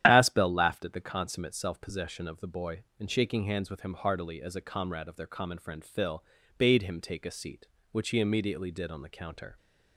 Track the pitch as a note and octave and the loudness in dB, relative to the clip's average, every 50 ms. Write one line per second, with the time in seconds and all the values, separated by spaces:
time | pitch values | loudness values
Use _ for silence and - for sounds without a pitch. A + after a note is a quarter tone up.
0 | - - A#2+ B2+ B2 - _ A2 F#2+ F2+ F2 F2 E2+ E2+ E2 - - F2 - F2+ | 10 10 10 10 10 8 _ 4 4 4 4 4 4 4 2 0 -10 -8 -8 -10
1 | - - - F#2+ F2+ F2 - - F2 D#2+ - - - F#2 - - - - G2 F#2+ | -10 -4 -4 -4 -4 -4 -6 -8 -8 -8 -8 -4 -4 -4 -4 -6 -10 -8 -6 -6
2 | F2 E2 - - F2 E2 D#2+ - - F2+ E2 F2+ F2 E2+ E2 F2+ - _ _ _ | -6 -6 -8 -8 -8 -8 -8 -8 -12 -8 -6 -6 -6 -6 -6 -8 -14 _ _ _
3 | G#2+ G#2 - B2+ A#2+ A2 - A2+ G2 G2+ G#2 G2+ G2 - G2 - - F#2+ F2+ - | -8 -2 2 2 2 2 2 -2 0 0 0 -2 -2 -4 -8 -8 -8 -8 -8 -2
4 | - G2+ G2 F2 F2 E2+ E2 D2+ C2 F2+ F2+ F#2+ - - - G#2 F#2 F#2 F2 D#2+ | 0 0 0 0 -2 -6 -8 -8 -8 -8 -8 -8 -10 -6 -6 -4 -4 -4 -4 -6
5 | D#2 E2 E2 - E2 - - - F#2+ F2 F2+ F2 - - F2+ E2+ - - - - | -8 -10 -10 -12 -12 -10 -6 -6 -6 -6 -6 -8 -8 -10 -10 -10 -12 -8 -2 -2
6 | G2+ E2+ D#2 D#2+ _ _ _ _ _ _ _ _ B2+ B2 B2+ A#2+ G2 F#2+ F2 E2 | -2 0 -2 -6 _ _ _ _ _ _ _ _ 6 6 6 6 4 0 -8 -8
7 | - - F2+ D#2+ - F2 - - - D#2 - - - _ _ _ _ _ - A2 | -6 -8 -8 -8 -8 -10 -10 -10 -12 -12 -12 -14 -20 _ _ _ _ _ -4 -4
8 | G#2 - - A#2 G#2+ G#2 A2 G#2+ G2 G2+ F#2+ - F#2+ F2+ E2+ F2+ F2 E2 E2 D2 | -2 0 2 2 2 4 2 2 0 0 -4 -4 -6 -8 -6 -6 -6 -6 -6 -10
9 | C2+ D2+ - - F2+ E2 E2 - - - - - _ _ _ _ _ _ _ | -12 -14 -12 -12 -10 -10 -10 -12 -14 -16 -16 -20 _ _ _ _ _ _ _